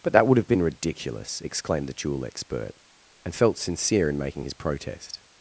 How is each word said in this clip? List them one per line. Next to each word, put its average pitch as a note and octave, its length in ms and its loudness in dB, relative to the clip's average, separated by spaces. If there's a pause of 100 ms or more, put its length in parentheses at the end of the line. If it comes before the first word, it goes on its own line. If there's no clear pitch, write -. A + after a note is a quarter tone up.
"But F3 100 0
that A2 120 8
would B2+ 140 6
have - 80 0
been F#2+ 160 4
ridiculous!" C#2 800 -4
exclaimed D2 460 -4
the C2 40 -10
jewel C#2 320 -4
expert, - 500 -10 (500)
and F2+ 100 -6
felt A2+ 220 4
sincere F2 520 0
in C#2+ 80 0
making C#2 280 -6
his C#2 100 -8
protest. - 680 -8 (200)